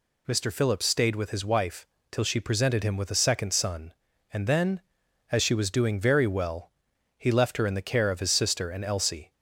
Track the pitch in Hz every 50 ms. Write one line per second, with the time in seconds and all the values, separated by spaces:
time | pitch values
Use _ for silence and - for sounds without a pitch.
0 | _ _ _ _ _ - 123 - - 120 - - 143 131 107 - - - - -
1 | 120 113 110 104 107 - - 101 95 104 113 110 98 90 - - - _ _ _
2 | _ _ - - 113 - - 120 - - 113 101 131 131 120 110 101 107 98 98
3 | 98 - 104 - - 135 120 - 107 95 - - - 98 87 80 80 82 _ _
4 | _ _ _ _ _ _ - 104 101 104 147 165 175 190 190 185 _ _ _ _
5 | _ _ _ _ _ _ - 117 - - 123 107 104 95 - 127 120 110 104 98
6 | 95 123 139 147 131 104 92 95 90 85 82 85 - _ _ _ _ _ _ _
7 | _ _ _ _ - 127 117 123 123 - - - 113 104 95 98 - - - 123
8 | 107 101 92 90 98 90 - - 120 - - - 95 85 87 95 101 101 104 98
9 | - - 85 78 76 _ _ _